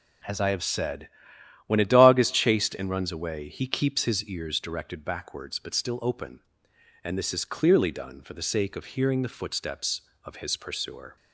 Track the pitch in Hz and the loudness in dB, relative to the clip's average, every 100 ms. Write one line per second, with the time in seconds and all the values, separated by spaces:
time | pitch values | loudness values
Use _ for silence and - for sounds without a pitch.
0 | _ _ - 98 98 98 - - 80 69 | _ _ -8 0 0 0 -2 -2 -4 -6
1 | - _ - - - - - 107 104 127 | -12 _ -20 -20 -20 -20 0 2 6 10
2 | 131 127 120 - - 110 - - 95 95 | 10 10 4 2 2 2 0 -4 -2 -2
3 | 90 85 85 78 76 - 131 - 143 - | -2 -4 -4 -6 -8 -8 -4 0 -2 0
4 | - 101 101 90 80 - - 82 - 82 | -2 -2 -4 -6 -4 -6 -4 -8 -8 -8
5 | 80 87 - 73 67 - - - - 120 | -6 -6 -8 -12 -10 -12 -6 -6 -4 -4
6 | 120 120 64 64 _ _ _ _ _ _ | -4 -4 -10 -12 _ _ _ _ _ _
7 | 85 92 92 87 - - 160 185 92 73 | -6 -4 -4 -6 -8 0 4 6 4 -2
8 | 64 67 - 78 - 110 101 87 - - | -12 -14 -16 -10 -4 -2 -2 -6 -10 -2
9 | 135 131 123 - 90 - 76 69 - - | 0 0 -4 -6 -8 -6 -8 -6 -6 -8
10 | _ _ - - 71 - - 69 - 65 | _ _ -18 -12 -8 -8 -8 -8 -8 -10
11 | 62 - _ | -16 -20 _